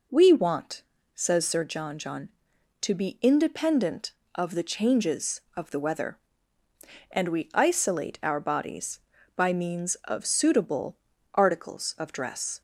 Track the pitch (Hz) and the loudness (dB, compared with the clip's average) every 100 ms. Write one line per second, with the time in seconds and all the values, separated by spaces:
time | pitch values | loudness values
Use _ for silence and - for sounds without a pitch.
0 | _ 269 370 294 - 165 - - _ _ | _ 6 8 8 4 -2 -6 -18 _ _
1 | _ - - 175 165 165 160 160 156 151 | _ -6 0 2 2 -2 -4 -6 -8 -8
2 | 139 139 143 _ _ _ _ _ - 180 | -8 -10 -12 _ _ _ _ _ -4 -2
3 | 190 - 247 294 311 - 320 294 180 - | -2 2 4 4 2 0 2 2 0 -4
4 | - _ _ - 175 170 165 - 220 254 | -12 _ _ -6 -4 -4 -4 -2 2 4
5 | 185 143 - - _ - 165 143 147 156 | 2 -2 -4 -8 _ -12 -6 -4 -4 -4
6 | 117 - _ _ _ _ _ _ - - | -6 -8 _ _ _ _ _ _ -20 -20
7 | _ - 175 165 - - 302 349 - 170 | _ -4 -2 -2 -2 2 2 2 0 -2
8 | - - 156 147 - 147 - 82 - - | -6 -6 -4 -2 -2 -4 -4 -10 -12 -14
9 | _ _ _ - 185 180 175 175 175 - | _ _ _ -2 0 0 -4 -4 -6 -6
10 | - - - - 302 254 170 139 - - | -6 -6 -2 2 4 2 0 -6 -6 -12
11 | _ _ _ - 196 170 - - - - | _ _ _ 2 4 2 -8 -8 -10 -8
12 | 156 - 123 - - - | -10 -6 -8 -6 -8 -8